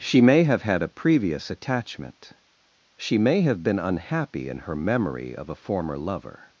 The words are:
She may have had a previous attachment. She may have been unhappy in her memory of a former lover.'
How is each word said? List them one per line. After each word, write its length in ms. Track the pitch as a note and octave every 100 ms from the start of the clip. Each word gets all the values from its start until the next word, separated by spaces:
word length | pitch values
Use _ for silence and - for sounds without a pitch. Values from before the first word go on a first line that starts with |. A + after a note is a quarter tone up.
She 160 | - C3
may 260 | A#2+ D3+
have 180 | E3 A2+
had 180 | G#2+ F2+
a 60 | D#2+
previous 640 | - D#3+ D#3 F#2+ C#2+ -
attachment. 800 | F2+ - B2+ - - B1+ _ - - _ _ _ _ _ _
She 220 | - A2
may 220 | A2+ F#3+
have 200 | E3 G2+
been 160 | E2 G2+
unhappy 720 | F2+ E2+ - D#3+ D3+ D2 C2
in 100 | C2
her 100 | -
memory 600 | D2+ F2 B2 F2+ B1 B1
of 120 | B1 D2+
a 60 |
former 420 | D2+ - G2 D#2+
lover.' 540 | C#2+ D#2+ F2+ A#1+ G1+ - _